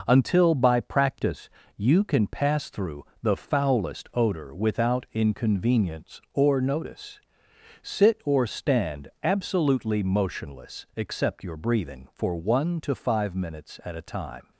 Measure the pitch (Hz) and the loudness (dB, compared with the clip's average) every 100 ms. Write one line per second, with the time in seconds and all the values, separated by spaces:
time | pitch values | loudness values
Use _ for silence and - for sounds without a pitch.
0 | - 131 - 180 175 147 123 123 - 139 | 4 4 4 4 4 4 4 2 0 0
1 | 139 - 107 - - - _ - 107 175 | 0 0 -4 -4 -14 -20 _ -2 4 4
2 | 208 135 104 - 143 151 - - 90 73 | 4 0 0 0 -2 -2 -4 -6 -6 -6
3 | - _ 110 98 - 143 139 123 82 - | -14 _ -2 -2 0 0 2 2 0 -6
4 | - 123 113 85 69 80 107 104 117 127 | -6 0 0 0 -8 -2 -2 0 0 -2
5 | - 110 110 104 113 101 110 123 92 80 | -4 0 0 2 0 2 2 2 2 -4
6 | - - _ - 147 135 131 151 151 - | -14 -20 _ 0 2 2 0 -2 -6 -14
7 | - - _ _ _ _ - - - - | -18 -20 _ _ _ _ -20 -20 -14 4
8 | 208 - - 139 120 - - 127 85 73 | 4 4 0 2 0 -2 0 0 0 -6
9 | 71 _ 156 202 - 185 147 135 110 107 | -14 _ -2 -2 -2 0 2 2 0 0
10 | 95 101 95 - 73 65 64 - - - | 2 2 0 -4 -10 -12 -16 -18 -12 -8
11 | 107 - 135 - 92 80 113 120 73 65 | -8 -2 -2 -2 -10 -6 0 0 -2 -10
12 | 64 _ 101 87 87 123 165 170 - 127 | -16 _ -4 -2 0 0 0 -4 -4 -4
13 | - 110 104 92 87 78 - - 87 82 | -2 -2 -2 -4 -6 -8 -14 -14 -10 -10
14 | - 101 78 60 _ | -8 -8 -8 -12 _